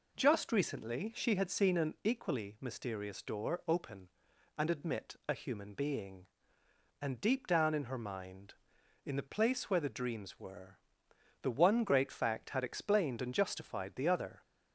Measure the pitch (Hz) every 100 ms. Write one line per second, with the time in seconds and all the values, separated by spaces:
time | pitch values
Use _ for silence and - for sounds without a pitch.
0 | _ - 269 320 - 220 - 123 113 123
1 | 208 - - 190 196 - 190 175 156 -
2 | 214 240 - 131 101 107 131 - 120 107
3 | 104 98 - 107 113 170 - 170 - 98
4 | 92 _ _ _ _ - 156 151 156 113
5 | - - - 135 - 107 101 101 147 131
6 | 98 95 92 _ _ _ _ _ _ _
7 | 143 120 214 262 - 170 156 151 120 127
8 | 107 95 92 95 98 - _ _ _ _
9 | - 135 135 - 226 254 - 185 143 110
10 | 123 113 98 - 101 92 92 98 _ _
11 | _ _ _ _ 135 120 180 226 220 135
12 | 135 - 120 113 - 135 - - - 208
13 | 156 120 123 127 190 - - 107 98 -
14 | 147 175 95 - _ _ _